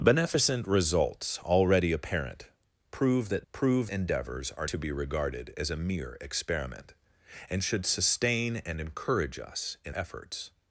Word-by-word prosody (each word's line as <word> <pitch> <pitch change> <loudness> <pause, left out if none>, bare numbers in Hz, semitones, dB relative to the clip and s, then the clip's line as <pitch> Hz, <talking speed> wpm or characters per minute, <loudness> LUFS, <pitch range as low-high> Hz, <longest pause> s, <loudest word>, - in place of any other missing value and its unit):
Beneficent 150 -7 +5
results, 95 -5 +2
already 90 0 +5
apparent, 80 -2 -4 0.4
prove 125 -5 +2
that 95 - -2
prove 125 -5 +2
endeavors 90 -9 -3
are - - -5
to - - -2
be 75 -1 -4
regarded 70 -3 -4
as 75 +3 -2
a 80 - -3
mere 85 +1 -4
experiment, 65 -2 -4 0.5
and 95 +1 -2
should 100 -2 0
sustain 115 +5 +3
and 85 -6 -6
encourage 80 0 -2
us - - -5
in - - -9
efforts. - - -7
95 Hz, 135 wpm, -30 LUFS, 80-115 Hz, 0.5 s, Beneficent